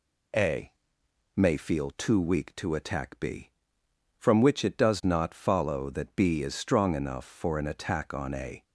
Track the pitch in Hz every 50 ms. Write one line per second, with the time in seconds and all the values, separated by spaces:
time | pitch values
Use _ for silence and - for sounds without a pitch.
0 | _ _ _ _ _ _ - 110 101 85 71 58 - - _ _ _ _ _ _
1 | _ _ _ _ _ _ _ - 98 87 78 69 - - 85 78 69 71 - -
2 | - - 113 98 85 80 92 78 - - _ - - 90 78 76 _ - - 76
3 | 65 - - _ - 64 - - - _ _ _ _ _ _ _ _ _ _ _
4 | _ _ _ _ - 127 110 110 120 143 139 - - 101 - - 120 110 107 90
5 | - 92 87 82 82 87 - - - - 98 90 78 73 76 67 67 69 65 78
6 | 73 - _ - 101 87 80 76 73 71 - - - - 135 110 101 92 82 69
7 | 69 67 65 64 - - - - - 87 78 76 73 73 76 - - - 95 78
8 | 76 _ - 69 69 67 69 67 65 62 60 - _ _